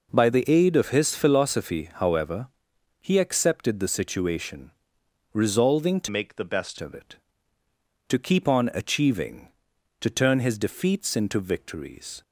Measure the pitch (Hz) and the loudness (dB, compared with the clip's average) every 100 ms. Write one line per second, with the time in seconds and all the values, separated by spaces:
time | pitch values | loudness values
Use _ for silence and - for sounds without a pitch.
0 | _ 123 120 127 131 160 180 156 - 131 | _ 2 4 4 4 4 6 2 2 0
1 | 156 - 151 139 143 117 - 82 78 - | 0 0 4 4 2 -2 -4 -6 -6 -2
2 | 92 82 78 90 127 _ _ _ _ _ | 0 0 -2 -8 -10 _ _ _ _ _
3 | - 190 180 - 170 - 123 101 95 - | -2 0 0 0 0 0 -4 -2 -4 -2
4 | 92 98 87 82 - 69 64 _ _ _ | -4 -2 -2 -2 -6 -14 -18 _ _ _
5 | _ _ _ 107 107 104 123 151 165 185 | _ _ _ 0 2 4 4 2 0 -2
6 | - 104 104 - 90 98 - - 76 69 | -2 -6 -6 -10 -4 -4 -6 -12 -14 -14
7 | _ - _ _ _ _ _ _ _ _ | _ -20 _ _ _ _ _ _ _ _
8 | _ 127 - 185 147 127 120 - - - | _ -2 2 0 4 2 0 -4 -6 0
9 | 143 101 60 58 - _ _ _ _ _ | 0 0 -6 -10 -20 _ _ _ _ _
10 | 113 - 131 131 123 107 104 - 185 196 | -6 2 2 2 0 -2 -4 -2 -2 -2
11 | - 117 104 107 92 87 - 82 69 - | -2 -4 -2 -2 -2 -6 -6 -12 -12 -14
12 | - - _ | -16 -18 _